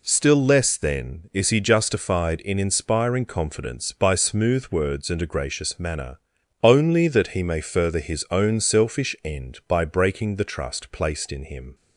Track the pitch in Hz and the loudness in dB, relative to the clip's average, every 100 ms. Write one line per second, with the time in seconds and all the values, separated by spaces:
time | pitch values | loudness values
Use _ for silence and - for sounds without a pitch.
0 | - - 147 147 131 143 120 - 76 69 | -2 2 6 6 6 4 4 -2 -2 -2
1 | 62 76 - 95 95 110 98 110 - 104 | -6 -12 -6 -2 0 0 4 2 2 -4
2 | - 90 82 82 - 98 98 - - 110 | 0 0 0 -2 -4 -2 0 -2 0 0
3 | 120 127 120 - 76 - 65 62 - - | 0 -2 -4 -4 -4 -6 -10 -8 -10 0
4 | 95 92 - 107 110 131 - 85 73 71 | 2 2 0 2 2 0 -2 -2 0 -2
5 | - 82 85 76 69 - - - 87 78 | -4 -4 -2 -4 -4 -6 -8 -6 -6 -6
6 | 64 67 _ _ _ _ 113 135 160 170 | -8 -14 _ _ _ _ 6 6 4 2
7 | 170 120 90 95 87 80 - 90 85 82 | 4 2 2 -2 -2 -2 -2 0 0 -2
8 | - 78 - 92 107 110 - 107 110 - | -4 -8 -2 0 2 0 2 2 2 0
9 | 135 - 78 73 65 - _ 87 80 90 | -6 -6 -8 -8 -10 -16 _ 0 0 2
10 | 92 - 107 98 101 - 65 - - - | 0 0 -4 -2 -4 -6 -8 -10 -14 -6
11 | 78 76 - 69 69 71 64 65 _ | -4 -4 -8 -10 -10 -14 -14 -20 _